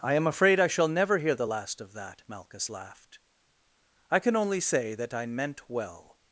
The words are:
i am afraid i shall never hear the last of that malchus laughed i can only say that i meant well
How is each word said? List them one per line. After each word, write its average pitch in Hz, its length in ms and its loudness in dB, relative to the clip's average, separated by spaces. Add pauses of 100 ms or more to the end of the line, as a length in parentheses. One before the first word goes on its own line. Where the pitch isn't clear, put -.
i 135 120 2
am 156 100 2
afraid 190 340 6
i 185 60 6
shall 165 220 2
never 185 320 2
hear 151 160 2
the 123 100 0
last 107 380 -4
of 98 100 -14
that 98 340 -14
malchus 101 460 -10
laughed 95 480 -14 (920)
i 185 80 2
can 226 160 2
only 202 240 0
say 117 340 0
that 117 180 -6
i 120 140 -4
meant 135 420 -6
well 101 520 -8 (120)